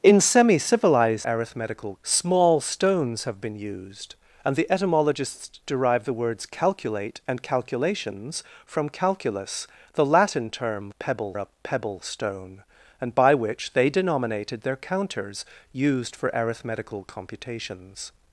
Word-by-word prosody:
In 200 0 +11
semi 235 -2 +8
civilized 115 - +4
arithmetical 115 -3 -4
small 175 -3 +5
stones 150 - 0
have 110 -6 -7
been 110 -2 -7
used, 100 -1 -11 0.3
and 135 - +1
the 165 - 0
etymologists 155 -8 0
derive 130 -3 +1
the 135 - -2
words 115 -2 -4
calculate 110 - -3
and 125 -2 -4
calculations 130 - -3 0.2
from 155 -2 -3
calculus, 185 - -3 0.3
the 155 - +5
Latin 145 - +4
term 105 -5 -6
pebble - - -5
a - - -5 0.2
pebble - - -5
stone, 95 -1 -7 0.4
and 120 -2 -5
by 135 +2 +8
which 115 -6 -3
they 130 +3 +5
denominated 120 - -1
their 130 +1 -2
counters 185 - -5 0.3
used 130 -3 0
for - - -3
arithmetical 115 -3 -4
computations. 95 -1 -11
120 Hz, 125 wpm, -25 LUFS, 105-155 Hz, 0.4 s, In